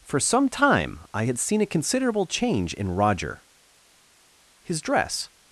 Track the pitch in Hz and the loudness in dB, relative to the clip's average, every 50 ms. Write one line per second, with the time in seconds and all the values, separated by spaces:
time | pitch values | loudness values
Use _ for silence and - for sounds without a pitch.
0 | _ - - 139 - - - 254 277 254 - - 285 277 208 101 78 62 50 78 | _ -2 -2 0 2 2 4 4 2 2 2 2 4 4 4 4 2 -2 -6 -12
1 | - - - 101 110 123 127 240 - - 208 214 208 202 - 165 139 - - 262 | -16 -8 -4 -2 -2 -2 -2 -2 -2 -2 0 0 0 2 0 -2 0 0 -2 0
2 | 262 254 214 214 185 - - - 240 247 180 104 127 80 - - 101 92 87 95 | 0 0 0 0 -2 -2 -2 -2 0 0 0 0 0 -2 -4 -4 -4 -2 0 2
3 | 104 104 101 85 80 65 50 - _ _ _ _ _ _ _ _ _ _ _ _ | 2 2 2 0 -4 -8 -10 -12 _ _ _ _ _ _ _ _ _ _ _ _
4 | _ _ _ _ _ _ _ _ _ _ _ _ _ - 175 156 - - 277 - | _ _ _ _ _ _ _ _ _ _ _ _ _ -8 -8 -6 -2 0 0 0
5 | - - - - - - _ _ _ _ | 0 -2 -4 -8 -8 -12 _ _ _ _